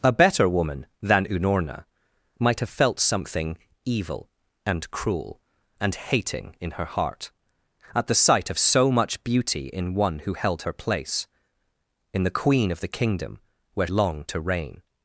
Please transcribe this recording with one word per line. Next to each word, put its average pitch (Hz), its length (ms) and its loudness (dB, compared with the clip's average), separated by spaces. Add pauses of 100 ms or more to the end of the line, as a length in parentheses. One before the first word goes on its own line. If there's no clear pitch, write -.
A 131 80 6
better 131 380 4
woman 78 380 -2 (140)
than 98 260 4
Unorna 92 580 0 (540)
might 120 200 2
have 113 100 -4
felt 131 300 0
something 82 580 -2 (280)
evil 101 440 -4 (360)
and 87 240 -2
cruel - 500 -4 (400)
and 98 140 0
hating - 680 -4
in 85 120 -6
her 85 140 -6
heart, - 440 -4 (640)
at 120 140 0
the 113 80 2
sight - 340 4
of - 80 -4
so 131 340 4
much 117 320 0
beauty 117 440 0
in 90 260 -4
one 95 260 2
who 95 140 -4
held 90 300 -2
her - 100 -4
place, - 560 -4 (840)
in 95 100 2
the 90 80 2
queen 127 400 2
of 82 80 -4
the 95 80 -4
kingdom 90 520 -4 (340)
where 92 140 0
longed 87 400 0
to - 120 -6
reign. 82 440 -4 (220)